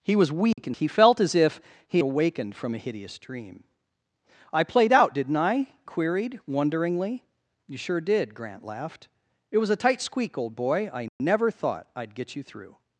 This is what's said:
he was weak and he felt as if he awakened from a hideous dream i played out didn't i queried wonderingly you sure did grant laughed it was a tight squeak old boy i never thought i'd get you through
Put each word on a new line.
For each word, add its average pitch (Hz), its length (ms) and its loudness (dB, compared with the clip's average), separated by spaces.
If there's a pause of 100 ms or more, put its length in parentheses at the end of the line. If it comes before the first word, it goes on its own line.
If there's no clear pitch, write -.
he 202 120 2
was 175 160 4
weak 202 340 0
and 127 100 -4
he 156 120 -2
felt 233 320 6
as 180 140 2
if 160 280 4 (260)
he 180 160 2
awakened 135 520 -2
from 117 200 -6
a 113 40 -8
hideous 104 380 -12
dream 120 460 -16 (880)
i 160 140 2
played 220 260 4
out 254 240 6
didn't 139 240 -2
i 220 320 0 (160)
queried 190 640 -4
wonderingly 170 760 -2 (460)
you 135 80 -12
sure 170 240 -4
did 160 340 -2
grant 110 300 -12
laughed 113 420 -10 (460)
it 214 60 2
was 220 100 0
a 208 80 2
tight 247 240 0
squeak - 360 -6
old 117 200 -6
boy 147 360 -2
i 123 120 -6
never 202 440 0
thought 120 460 -4
i'd 113 180 -10
get 120 220 -10
you 143 80 -10
through 98 320 -16 (240)